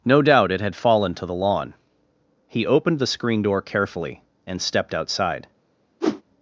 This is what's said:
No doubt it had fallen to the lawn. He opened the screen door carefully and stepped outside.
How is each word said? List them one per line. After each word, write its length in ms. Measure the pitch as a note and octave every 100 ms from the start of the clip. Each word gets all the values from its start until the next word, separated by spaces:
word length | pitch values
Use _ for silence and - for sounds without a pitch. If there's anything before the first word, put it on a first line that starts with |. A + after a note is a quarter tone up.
No 180 | A#2+ C#3+
doubt 300 | D3 C3+ F#2+
it 100 | F#2
had 140 | G#2
fallen 380 | - A#2+ A2 F#2+
to 100 | E2+
the 80 | F2
lawn. 420 | F2+ G2 F2+ B1 - _ _ _ _ _ _ _
He 180 | A#2+
opened 340 | G2 C#3+ F3 D#3
the 80 | B2
screen 340 | - A#2+ A2
door 200 | G2+ G2
carefully 640 | - G#2 G2 F2+ D2+ - _ _ -
and 140 | F#2
stepped 320 | - G2+ -
outside. 540 | E2+ D#2+ - F#2 C#2+ - _ _ _ _ _ - - _ _